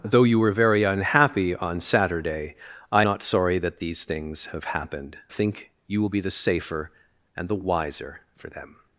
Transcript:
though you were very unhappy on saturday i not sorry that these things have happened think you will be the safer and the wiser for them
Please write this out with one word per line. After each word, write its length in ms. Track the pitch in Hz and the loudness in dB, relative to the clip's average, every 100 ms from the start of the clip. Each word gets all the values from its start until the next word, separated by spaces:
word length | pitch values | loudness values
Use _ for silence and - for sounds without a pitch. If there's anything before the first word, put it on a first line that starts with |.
though 200 | 110 123 | 4 4
you 160 | 120 113 | 6 6
were 120 | 110 | 4
very 320 | 104 113 107 | 4 4 4
unhappy 720 | 101 98 98 147 143 101 90 | 2 0 2 4 4 2 -2
on 240 | 90 90 87 | -2 -4 -4
saturday 760 | - 113 92 85 80 78 76 - - - - | 0 2 2 -2 -4 -6 -8 -14 -20 -20 0
i 120 | 104 | 2
not 200 | 104 98 | 2 2
sorry 360 | - 104 90 92 | 0 2 2 0
that 200 | 85 - | -2 -6
these 260 | 85 82 | -6 -4
things 420 | - 78 78 78 - | -4 -6 -4 -4 -4
have 180 | 80 | -8
happened 540 | - 78 73 73 69 - _ | -6 -6 -6 -10 -12 -18 _
think 440 | - 104 101 - _ - | -2 -2 -2 -18 _ -6
you 140 | 104 | -2
will 80 | 104 | 0
be 120 | 101 | -2
the 80 | 95 | -2
safer 640 | - - 87 - 80 78 _ _ _ _ - | 0 0 0 -4 -8 -10 _ _ _ _ -12
and 120 | 92 | -6
the 80 | 104 | -4
wiser 680 | 92 87 76 - 67 - _ _ | 0 -2 -2 -6 -10 -16 _ _
for 100 | - | -18
them 320 | 76 69 73 _ | -16 -18 -20 _